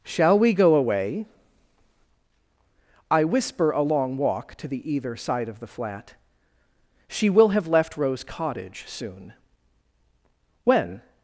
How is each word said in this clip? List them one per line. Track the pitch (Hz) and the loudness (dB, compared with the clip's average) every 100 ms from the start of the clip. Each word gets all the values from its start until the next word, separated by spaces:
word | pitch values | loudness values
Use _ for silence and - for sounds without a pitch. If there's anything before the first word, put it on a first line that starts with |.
"Shall | - - 165 208 | -8 0 4 4
we | 233 | 4
go | 190 180 | 4 4
away?" | 151 123 101 98 175 214 _ _ _ _ _ _ _ _ _ _ _ _ _ _ _ _ _ _ | 4 2 0 -2 -6 -10 _ _ _ _ _ _ _ _ _ _ _ _ _ _ _ _ _ _
I | 160 | 2
whisper | 160 247 - - 156 | 2 0 -2 0 0
"a | 147 | 2
long | 147 151 131 135 | 0 0 -2 -2
walk | 135 98 - | -2 -2 -8
to | - 135 | -14 -10
the | 127 - | -8 -4
either | 143 120 | -4 -4
side | 113 - 123 113 | -8 -4 -4 -4
of | 107 | -10
the | 110 | -16
Flat? | - 113 101 - _ _ _ _ _ _ _ _ _ _ | -8 -8 -8 -14 _ _ _ _ _ _ _ _ _ _
She | - 208 | -2 2
will | 190 220 | 6 6
have | 202 160 | 4 2
left | 160 156 - | 2 2 -2
Rose | 139 131 | -2 -2
Cottage | - - 160 113 95 - - | -10 -8 -6 -6 -12 -16 -16
soon." | - 113 95 95 - _ _ _ _ _ _ _ _ _ _ _ _ | -12 -12 -12 -20 -20 _ _ _ _ _ _ _ _ _ _ _ _
"When?" | - 247 90 98 _ _ | 2 2 0 -12 _ _